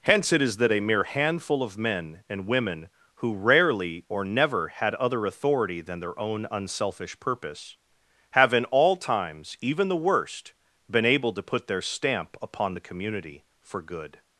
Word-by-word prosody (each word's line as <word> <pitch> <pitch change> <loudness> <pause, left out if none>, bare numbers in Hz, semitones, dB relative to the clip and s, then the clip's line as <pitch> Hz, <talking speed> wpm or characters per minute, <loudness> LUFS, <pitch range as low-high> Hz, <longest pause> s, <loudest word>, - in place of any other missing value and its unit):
Hence 200 -5 +5
it 165 - +5
is 120 -7 +1
that 120 -1 +4
a 105 - +3
mere 110 +1 +2
handful 150 0 0
of 110 -6 -5
men 95 -6 -4
and 100 -2 -8
women 105 -10 -1 0.3
who 115 -3 -4
rarely 95 - +4
or 100 -2 -3
never 100 - +1
had - - -2
other - - -1
authority 140 -12 -1
than 85 +1 -10
their 90 0 -9
own 110 +1 -5
unselfish 100 -3 -5
purpose, - - -7 0.5
have 130 -1 +7
in 120 0 +4
all 145 +8 +5
times, 80 - -4
even 165 +11 0
the 180 - +1
worst, 160 - -1 0.4
been 115 -1 +2
able 120 -2 +4
to - - -7
put - - -4
their - - -2
stamp - - -2
upon 95 -2 -4
the 85 - -9
community 90 -6 -8 0.2
for - - -9
good. - - -12
110 Hz, 170 wpm, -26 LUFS, 90-130 Hz, 0.5 s, have